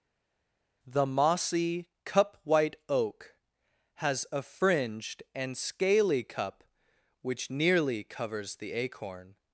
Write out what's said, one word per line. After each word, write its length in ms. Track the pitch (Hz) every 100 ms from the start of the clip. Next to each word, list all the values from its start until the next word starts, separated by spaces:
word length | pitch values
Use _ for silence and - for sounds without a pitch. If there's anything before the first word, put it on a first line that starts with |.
| _ _ _ _ _ _ _ _ 127
The 200 | 131 135
mossy 840 | 135 151 175 - 175 170 170 170 _
cup 340 | - 196 202 -
white 340 | 147 156 156 - -
oak 460 | 135 110 - - _ _ _ _ _ _ -
has 300 | 156 131 -
a 100 | 175
fringed 800 | - - 190 165 120 110 - - - 135
and 220 | 131 127
scaly 680 | - - 185 214 202 135
cup 400 | 110 - 98 _ _ _ _ _ _ _
which 300 | 127 123 -
nearly 520 | 135 165 185 143 113
covers 540 | 104 - 113 107 101 -
the 160 | 104
acorn. 640 | 107 127 - 101 92 92 - _